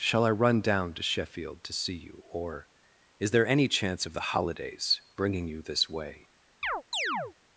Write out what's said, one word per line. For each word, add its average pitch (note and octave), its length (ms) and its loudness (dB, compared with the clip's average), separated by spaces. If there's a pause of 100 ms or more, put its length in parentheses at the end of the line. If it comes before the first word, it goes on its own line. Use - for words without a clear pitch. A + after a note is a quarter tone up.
Shall A2+ 220 4
I A2+ 60 4
run A2+ 300 4
down F#2+ 340 2
to - 80 -6
Sheffield D#2+ 600 -6
to - 80 -12
see - 240 -6
you, E2 320 -16
or E2+ 420 -8 (500)
is G2+ 100 0
there A#2 160 6
any C3 220 4
chance - 400 0
of E2 60 -10
the - 200 -4
holidays C#2 680 -2 (160)
bringing F#2+ 320 0
you D#2+ 140 -8
this - 260 -2
way? D2+ 380 -8 (1300)